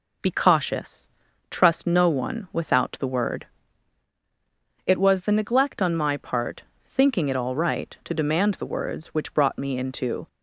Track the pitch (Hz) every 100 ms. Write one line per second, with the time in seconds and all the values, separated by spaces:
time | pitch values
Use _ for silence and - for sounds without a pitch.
0 | _ _ 185 - 190 156 - - - -
1 | _ _ _ _ _ - 180 - - 175
2 | 180 139 123 - - 165 160 127 - -
3 | 131 131 123 - - _ _ _ _ _
4 | _ _ _ _ _ _ _ _ - 185
5 | 190 190 - 208 208 247 277 - 180 165
6 | 151 143 - 123 120 - - _ _ -
7 | 277 196 143 131 123 131 165 123 - -
8 | - 160 147 156 208 190 131 - - 151
9 | - 156 143 - 139 - 139 127 131 -
10 | 123 85 - _